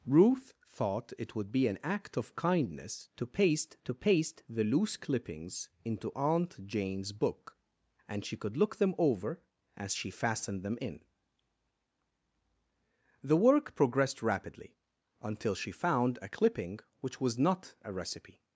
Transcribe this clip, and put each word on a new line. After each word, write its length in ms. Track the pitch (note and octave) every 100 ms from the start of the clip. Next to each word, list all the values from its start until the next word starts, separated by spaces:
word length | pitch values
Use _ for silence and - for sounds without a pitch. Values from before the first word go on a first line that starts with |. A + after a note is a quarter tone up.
Ruth 500 | A#2 D3 G#3+ C4 - _
thought 480 | _ - A2 G2+ - -
it 160 | A2
would 160 | A2 G2+
be 160 | C3 B2
an 100 | G2
act 340 | D3 G3 - -
of 180 | -
kindness 720 | - E3+ F3+ A2 C#2 D#2 - - -
to 100 | A#2+
paste 500 | - G3 D3+ - -
to 100 | -
paste 480 | A#2+ G#3 F3 D#3+ - -
the 160 | A2+
loose 320 | G#2+ C#3 D3 -
clippings 720 | - B2 - D#2 E2+ - - _
into 260 | A#2 G#2+ A2
Aunt 520 | - C#3+ E3 F3 - G2
Jane's 460 | G#2+ F#2+ F#2+ G2
book, 440 | G#2 C#3 - - _ _ _ _ _ -
and 160 | G2+
she 120 | - A2
could 200 | G#2+ A#2+
look 200 | G#3 -
them 160 | G3 F#3
over 420 | D#3+ G2+ G#2+ E3+ _ _ _ -
as 180 | G2+
she 160 | - G2
fastened 540 | - A#2 A2 - G2
them 120 | G2 A#2
in. 200 | A#2 C#2+ _ _ _ _ _ _ _ _ _ _ _ _ _ _ _ _ _ _ _ _ _ _
The 140 | C3+ D#3+
work 400 | A#3 D4 - -
progressed 460 | C3+ B2 C3+ -
rapidly, 520 | A2+ G2 - - - _ _ _ _ _
until 320 | G#2 G#2 A2+
she 160 | F#2+ G#2
found 480 | - F3 C3 B2 B2
a 80 | F#2+
clipping 520 | - A3+ - F2 G#2 _ _
which 220 | C3 -
was 180 | B2+ A#2
not 360 | D#3 F3+ - _
a 80 | G#2+
recipe. 480 | F#2 E2+ E2 - _ _